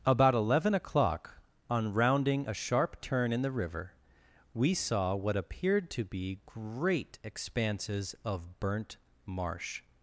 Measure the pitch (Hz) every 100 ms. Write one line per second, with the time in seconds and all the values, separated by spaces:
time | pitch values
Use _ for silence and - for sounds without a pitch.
0 | - 127 135 123 107 143 196 196 - 151
1 | 104 80 - - - _ - 120 110 101
2 | 123 139 139 139 123 101 - 123 170 -
3 | - 131 120 117 135 131 87 82 87 -
4 | _ - _ - _ 113 143 185 - 107
5 | 92 98 101 101 90 - 185 202 175 -
6 | 101 95 92 95 - 113 107 117 175 170
7 | 82 - 110 - - - 110 104 - 101
8 | 98 - 110 95 87 90 98 104 110 -
9 | _ _ - 92 87 85 - - _ _